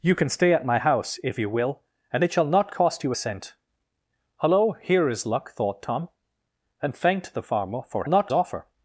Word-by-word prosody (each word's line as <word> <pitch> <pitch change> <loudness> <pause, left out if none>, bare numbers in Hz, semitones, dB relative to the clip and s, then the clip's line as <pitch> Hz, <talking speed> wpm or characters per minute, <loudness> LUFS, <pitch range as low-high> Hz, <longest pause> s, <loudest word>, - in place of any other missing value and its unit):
You 180 +3 +4
can 160 -4 +1
stay 175 +7 +4
at 160 - +1
my 120 -1 +2
house - - +1
if - - -4
you 105 -2 -2
will, 120 +6 -2 0.3
and - - +1
it 175 0 +1
shall 170 -2 +3
not 200 +6 +3
cost 170 -4 +1
you 140 - -1
a 120 - -2
cent." 100 -3 -6 0.9
"Hullo, 195 +7 +4
here 180 -6 +3
is 110 -5 -4
luck!" - - -3
thought 100 -1 -3
Tom, 170 +2 -4 0.7
and 145 -3 -3
thanked 180 +1 0
the - - -5
farmer - - -3
for - - -6
not 195 +7 +3
offer. 180 +1 -1
165 Hz, 205 wpm, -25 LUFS, 125-180 Hz, 0.9 s, You